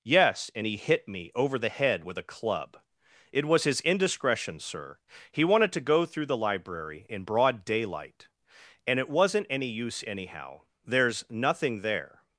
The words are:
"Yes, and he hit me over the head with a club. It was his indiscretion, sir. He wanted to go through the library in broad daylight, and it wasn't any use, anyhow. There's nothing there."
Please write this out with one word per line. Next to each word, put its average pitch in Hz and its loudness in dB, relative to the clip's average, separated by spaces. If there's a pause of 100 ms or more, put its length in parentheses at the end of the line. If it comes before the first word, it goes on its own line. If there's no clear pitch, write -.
"Yes, 139 4
and 110 -4
he 107 -2
hit 160 0
me 90 -10
over 135 0
the 110 -2
head 107 0
with 85 -10
a - -8
club. 90 -4 (540)
It 147 0
was 156 4
his 143 0
indiscretion, 156 0
sir. 71 -12 (320)
He 151 0
wanted 208 4
to 165 -2
go 151 4
through 156 -6
the 135 0
library 87 -4
in 101 -8
broad 113 2
daylight, 104 -4 (580)
and 131 0
it 131 -4
wasn't 185 2
any 135 -2
use, 117 -6
anyhow. 82 -10 (220)
There's 120 2
nothing 120 0
there." 95 -4 (140)